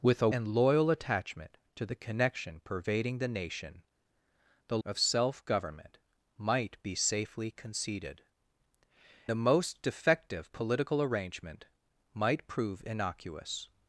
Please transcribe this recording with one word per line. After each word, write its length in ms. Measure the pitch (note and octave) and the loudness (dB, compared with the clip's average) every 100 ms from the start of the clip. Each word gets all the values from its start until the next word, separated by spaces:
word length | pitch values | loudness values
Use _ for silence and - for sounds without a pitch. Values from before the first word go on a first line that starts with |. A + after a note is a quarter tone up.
With 180 | B2+ A#2+ | 6 6
a 80 | A2+ | 4
and 180 | A#2+ A2 | 2 0
loyal 420 | A2 C3 D3+ D#3 | 4 6 6 4
attachment 680 | D#3+ - G2+ - - D#2 _ _ - | 2 0 -2 -2 -14 -16 _ _ -10
to 100 | A2 | -8
the 80 | |
connection 680 | B2+ - A2+ B2+ - - D#2+ | -6 -6 0 0 0 -10 -12
pervading 540 | - F#2+ F2 G#2+ A#2+ B2+ | -6 -4 0 0 0 -2
the 100 | B2 | -2
nation, 540 | A2 E2+ - D#2 F2+ _ _ _ _ _ _ _ _ - | -2 -6 -8 -10 -16 _ _ _ _ _ _ _ _ -4
the 100 | A2+ | -2
of 120 | G#2 G2+ | -2 -2
self 480 | - A#2+ B2+ - | 2 4 2 0
government 540 | - G#2 E2 D#2 - - _ _ _ - | 0 0 0 -12 -18 -20 _ _ _ -6
might 400 | G#2 B2+ G#2+ - | 0 0 0 -6
be 140 | G2 | -6
safely 560 | F#2 - G#2+ G#2+ - A2 | 0 0 0 -4 -6 -8
conceded, 680 | - A#2 G#2+ - G2+ D#2+ D2 _ _ _ _ _ _ _ _ - - - | -8 -10 -6 -4 -6 -6 -12 _ _ _ _ _ _ _ _ -20 -14 -4
the 60 | A2+ | 2
most 460 | A#2 D#3 F3+ - | 6 4 4 -4
defective 680 | C3+ - - D#3+ _ F2 - | -6 0 4 4 _ -10 -10
political 500 | - A2+ B2 C#3 D3 | -6 0 0 2 0
arrangement 640 | C#3+ A2 F#2 - E2+ D#2 - _ _ _ _ | 2 0 -2 -10 -12 -14 -20 _ _ _ _
might 340 | G#2+ G#2+ C#3 - | 0 2 2 -2
prove 360 | - A2 G2 - | -4 -2 -4 -6
innocuous. 840 | A2 F#2+ F2 F2+ D2+ - - - _ | -4 -4 -4 -12 -12 -10 -12 -12 _